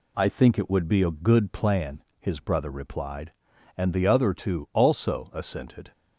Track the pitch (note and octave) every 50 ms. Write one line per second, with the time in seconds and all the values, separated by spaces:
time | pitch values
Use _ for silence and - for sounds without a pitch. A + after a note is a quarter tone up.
0 | _ _ _ - G2 G2+ - - B2+ B2 A2 - F#2 - F#2+ F#2+ E2+ D#2+ G#2 G2
1 | F#2 E2+ D#2+ D2+ E2 A2+ A#2 A#2 G#2+ F#2+ - - - G#2 G2+ F#2+ D#2 C#2 C#2 C#2+
2 | _ _ _ _ - G2 E2 D2+ _ - F2+ D#2 C#2+ D2 C2+ C#2 C#2 - - -
3 | C#2+ C#2+ C#2+ D2 D#2 E2+ _ _ _ _ _ _ _ _ _ - F#2 F#2 E2+ F#2+
4 | F#2 F#2+ A2+ C3 C3+ G#2 F2+ - - G2+ F2+ D#2+ - _ _ G#2 A#2+ C#3+ D3+ -
5 | - - C#2 B1+ B1+ - - D#2 D#2 - - C#2 B1+ - - E2+ - - _ _
6 | _ _ _